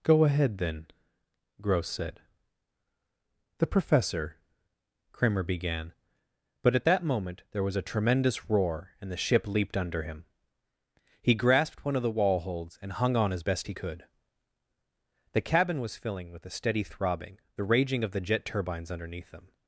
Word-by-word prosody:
"Go 155 0 +8
ahead, 140 -7 +3
then," 80 -3 -4 0.7
Gross 95 -5 +1
said. - - -6 1.4
"The - - +3
Professor" - - +1 0.7
Kramer 105 -6 +2
began, 85 -2 -3 0.7
but 125 - +6
at 125 - +1
that 180 +2 +5
moment 100 - -2
there 100 - -2
was 100 0 -1
a 100 - -1
tremendous 125 +2 +1
roar 95 -4 0
and 100 -3 -9
the 90 - -6
ship 120 -3 +3
leaped 105 -1 0
under 85 -3 -2
him. 80 +1 -10 1.0
He 120 - +5
grasped 130 +9 +3
one 140 -1 0
of 130 - +1
the 115 -2 -1
wall 100 -3 +4
holds 85 -1 -8
and 100 0 -8
hung 125 +2 +1
on 110 -4 +3
as 90 -2 -4
best - - -1
he - - -7
could. - - -8 1.3
The - - +3
cabin 170 -2 +2
was 115 -4 -5
filling 95 -6 -7
with 85 0 -16
a 95 - -12
steady 110 +2 -1
throbbing, 95 +3 -4 0.2
the 100 - -3
raging 130 +3 +3
of 110 - -1
the 100 0 -3
jet 110 +5 0
turbines 90 -4 -4
underneath 85 0 -9
them. - - -19
100 Hz, 165 wpm, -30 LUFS, 90-120 Hz, 1.4 s, Go